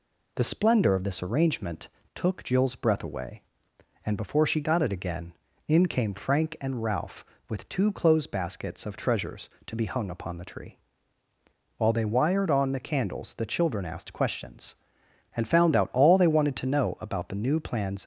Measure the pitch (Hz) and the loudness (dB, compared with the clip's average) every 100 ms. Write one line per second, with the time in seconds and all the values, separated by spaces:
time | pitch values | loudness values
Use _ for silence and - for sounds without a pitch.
0 | _ _ _ - 123 - 214 233 127 95 | _ _ _ -2 -2 2 4 4 4 2
1 | 95 - 90 120 165 - 90 82 - _ | 0 -2 -2 2 2 0 -6 -6 -10 _
2 | _ - 180 185 - 127 131 - 117 101 | _ -2 -2 -2 0 2 2 0 0 0
3 | 82 73 60 - _ _ _ _ _ _ | -2 -6 -8 -12 _ _ _ _ _ _
4 | - 101 107 151 151 156 147 170 131 92 | -4 -2 0 0 2 0 0 0 0 -2
5 | 92 82 85 - _ _ - 160 180 - | -4 -6 -8 -16 _ _ 2 4 4 2
6 | 107 98 - 143 156 - 135 127 110 95 | -2 -2 0 0 0 -4 -6 -2 -2 -2
7 | - - - _ _ 107 - - 208 - | -4 -14 -20 _ _ -8 -4 0 0 2
8 | 165 160 143 98 90 - 95 - 107 - | 4 4 2 -4 -4 -4 -8 -6 -8 -4
9 | - 113 - - - _ - 113 107 127 | 0 0 -2 -10 -18 _ -10 -4 -2 -2
10 | 101 87 - 87 85 - - - _ _ | -4 -6 -8 -8 -10 -12 -14 -18 _ _
11 | _ _ _ _ _ _ _ _ 110 113 | _ _ _ _ _ _ _ _ 2 2
12 | 107 117 156 196 190 139 135 135 - 147 | 0 2 2 0 2 2 2 -2 -2 -2
13 | 101 65 - - 113 - 170 110 87 82 | -2 -4 -8 -6 -4 0 0 0 -4 -6
14 | - - 127 - 62 58 - - _ _ | -10 -2 -2 -2 -10 -12 -14 -14 _ _
15 | _ _ _ - 113 170 170 120 98 127 | _ _ _ -6 2 4 4 4 2 4
16 | 147 185 175 151 147 127 131 143 104 - | 6 6 4 4 0 -2 -2 0 0 -4
17 | 101 95 90 101 117 156 - 113 98 98 | -4 -6 -4 -4 0 -2 -2 -4 -2 -4